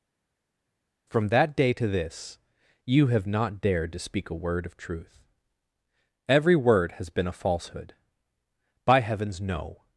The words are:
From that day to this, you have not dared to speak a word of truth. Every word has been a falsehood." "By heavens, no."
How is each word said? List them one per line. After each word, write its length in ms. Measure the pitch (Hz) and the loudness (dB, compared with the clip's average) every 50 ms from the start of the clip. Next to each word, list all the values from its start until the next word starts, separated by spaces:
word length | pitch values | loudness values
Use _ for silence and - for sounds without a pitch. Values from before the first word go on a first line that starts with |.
| _ _ _ _ _ _ _ _ _ _ _ _ _ _ _ _ _ _ _ _ _ _ | _ _ _ _ _ _ _ _ _ _ _ _ _ _ _ _ _ _ _ _ _ _
From 200 | - 117 107 101 | -2 0 0 2
that 280 | 110 123 160 160 143 | 2 2 2 2 0
day 160 | - 139 123 | 0 0 0
to 160 | 117 - 123 104 | 0 0 -2 -2
this, 500 | 98 92 80 76 - - - - - _ _ _ _ _ _ _ _ _ _ | 0 -2 -4 -4 -10 -14 -18 -18 -20 _ _ _ _ _ _ _ _ _ _
you 220 | 123 123 147 147 | 2 4 4 4
have 200 | 123 120 110 95 | 4 2 0 0
not 360 | 101 101 107 117 113 107 98 | 0 -2 -2 -2 -4 -4 -2
dared 320 | - 101 92 82 80 80 85 | 0 0 0 0 -2 -4 -8
to 40 | 87 | -12
speak 300 | - - - 101 - - | -12 -6 -6 -6 -6 -6
a 60 | 87 | -10
word 320 | 82 87 87 87 87 82 | -6 -4 -4 -4 -4 -6
of 100 | 85 _ | -8 _
truth. 480 | _ - - 87 82 85 _ _ - _ _ _ _ _ _ _ _ _ _ _ _ _ _ _ _ _ _ _ _ _ - | _ -10 -10 -10 -10 -10 _ _ -20 _ _ _ _ _ _ _ _ _ _ _ _ _ _ _ _ _ _ _ _ _ 2
Every 280 | 131 151 147 175 180 | 2 4 6 6 4
word 360 | 151 120 123 113 95 87 82 | 6 6 6 4 4 4 0
has 160 | - - 95 85 | -4 -10 -12 -4
been 180 | _ 95 90 | _ -2 -2
a 60 | 90 | -2
falsehood." 640 | 90 - - 98 87 85 - - - 76 76 - _ _ _ _ _ _ _ _ _ _ _ _ _ _ _ _ _ _ _ | -6 -4 -2 -2 -2 -2 -4 -10 -14 -14 -16 -16 _ _ _ _ _ _ _ _ _ _ _ _ _ _ _ _ _ _ _
"By 160 | - 131 135 | 4 4 4
heavens, 400 | 113 104 110 98 107 104 95 87 | 2 -2 -4 -4 -4 -6 -6 -6
no." 440 | 101 95 90 80 78 85 87 _ _ _ _ | -6 -6 -6 -6 -8 -10 -16 _ _ _ _